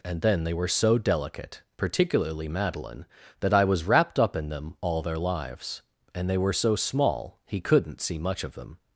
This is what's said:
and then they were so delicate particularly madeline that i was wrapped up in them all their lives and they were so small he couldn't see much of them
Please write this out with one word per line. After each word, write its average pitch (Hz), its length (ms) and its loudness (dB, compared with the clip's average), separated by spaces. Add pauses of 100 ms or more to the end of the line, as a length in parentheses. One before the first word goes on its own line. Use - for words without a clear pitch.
and 85 180 -4
then 98 220 2
they 82 100 -2
were 87 140 0
so 113 300 4
delicate 82 640 -2 (160)
particularly 87 720 0
madeline 76 580 -4 (340)
that 98 140 2
i 101 100 8
was 95 200 2
wrapped 131 360 2
up 113 160 2
in 78 140 -4
them 76 320 -8
all 82 200 0
their 80 160 -4
lives 80 640 -4 (320)
and 90 160 -2
they 92 80 2
were 95 160 2
so 110 220 2
small 98 720 -2
he 98 160 -6
couldn't 87 400 0
see 85 160 -6
much 90 260 -2
of 67 120 -10
them 58 220 -14 (180)